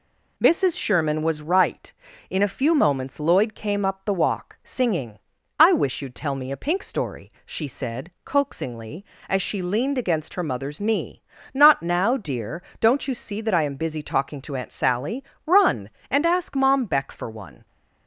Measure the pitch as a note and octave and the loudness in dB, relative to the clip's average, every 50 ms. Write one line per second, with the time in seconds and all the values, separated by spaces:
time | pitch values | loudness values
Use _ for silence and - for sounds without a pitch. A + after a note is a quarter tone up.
0 | _ _ _ _ _ _ _ _ G#3 C4+ E4 - F#4+ F#4 - - - - G3+ E3+ | _ _ _ _ _ _ _ _ 2 2 4 4 2 0 0 0 0 2 2 2
1 | D#3 D3+ D3+ D#3 D#3 E3 D#3 D3+ D3+ D#3 F3+ F#3+ F3 C3 - _ - - _ _ | 2 2 0 0 0 0 -2 -2 -2 2 4 4 4 2 0 _ -20 -20 _ _
2 | _ - - - - _ - F#3+ G3+ G3 - - C4 D#4 E4+ D4 G#3+ D3+ C#3 C3 | _ -20 -20 -20 -14 _ -2 0 0 0 -2 0 2 2 4 4 4 2 2 0
3 | C3 C3+ - - D3+ D#3+ F3 F#3+ A3 G#3+ _ - - G#3+ G3+ G3+ G3+ F#3+ F#3+ _ | -4 -6 -6 -2 2 2 4 4 2 0 _ -8 -4 -2 -2 0 -2 -2 -4 _
4 | _ - G3 F3 D#3 C3+ A2+ - - _ - _ _ - - - B3+ A#3+ G#3 D3+ | _ -4 0 2 2 0 0 -2 -6 _ -20 _ _ -10 -2 0 0 0 0 -2
5 | B2 A2+ G#2 - _ _ _ _ _ _ _ - D4+ F#4+ F#4 A3+ D3+ C3 - - | -4 -6 -12 -18 _ _ _ _ _ _ _ 4 4 4 6 4 2 0 0 -4
6 | C#3+ C3 B2 - C#3 D3 C#3 C3+ B2+ C3 C#3 C3+ - C#4+ F4+ F#4+ - - - D#3 | -6 -6 -6 -4 -2 -2 -2 -2 -4 -4 -6 -4 -2 -2 -2 -2 -4 -4 -2 -2
7 | B2 G#2 E2 C#2 F#2 G#2 _ _ _ - - - C#3+ C#3 - - C3+ A#2 A#2 A#2+ | -2 -2 -4 -10 -12 -16 _ _ _ -10 -6 -6 -4 -6 -4 -4 -4 -4 -4 -6
8 | D#3 F3+ _ _ _ - - C#4+ C#4+ _ - - D#3 B2 A#2+ A#2 A2+ A2 B2 F#3+ | -8 -10 _ _ _ 0 0 0 0 _ -4 -6 -6 -6 -6 -8 -8 -8 -10 -10
9 | - _ - - - - - F#3+ - - - G3 F3 F3+ F#3+ A3 B3+ C#4 C#4+ C4 | -12 _ -20 -20 -6 -2 -2 0 0 0 -2 -2 -2 0 0 0 0 0 0 0
10 | G#3+ F#3 E3 D#3 D#3 - - F#3 E3+ D3 B2+ B2 C3+ C#3+ D3 - G3+ A3 A3+ F#3 | 0 0 0 0 -2 -6 -6 -4 -2 -2 -2 -2 -4 -6 -4 -2 -2 0 0 0
11 | B2+ E2 - _ _ _ _ - - - - C4 D4 D4+ - - E3 E3+ F3 F3 | -2 -6 -12 _ _ _ _ -20 -20 -10 2 6 6 6 6 4 0 0 0 2
12 | F#3 G#3+ C4+ B3+ G3 D#3+ C3 A#2+ G#2+ G#2 C3+ F3 - - - - - A3+ C4 C#4+ | 2 2 0 0 -2 -2 -2 -2 -2 -4 -6 -8 -10 -16 -6 2 2 4 4 2
13 | - C#4+ B3 - - - G3+ G#3+ G#3 A3 G3 E3 D#3 C#3+ C#3 C3+ D#3+ D#3+ D3+ D#3 | 0 -4 -4 -4 -4 -4 -4 -2 0 0 2 2 2 0 -2 -2 -4 -2 -2 -4
14 | D3 - D#3+ C#3 C3+ - D3+ C#3 - - C#3+ B2+ A#2+ - - - D#3+ C3+ B2 B2 | -6 0 0 0 0 0 -8 -10 -6 -6 -6 -6 -4 -4 -4 0 2 2 0 0
15 | C3 D#3 G#3+ C4+ _ - _ _ _ D4+ F4 G4+ F#4+ A3+ C#3 A2 G2 G#2 _ _ | -2 -4 -6 -6 _ -14 _ _ _ 2 4 4 4 4 0 -2 -6 -12 _ _
16 | - _ B3 D4 D4 E4+ F4 F4+ F4 - - C#4 C4 C4+ C4+ C4+ B3 F3+ - C#3 | -10 _ -2 0 2 2 0 0 -2 -2 0 2 2 2 2 2 0 0 -2 -4
17 | C3+ - - - C3 A2+ A2 A2 G2 D#2 B1 A#1 - _ _ _ _ _ _ _ | -4 -6 -10 -8 -8 -8 -6 -8 -10 -10 -14 -18 -20 _ _ _ _ _ _ _
18 | _ | _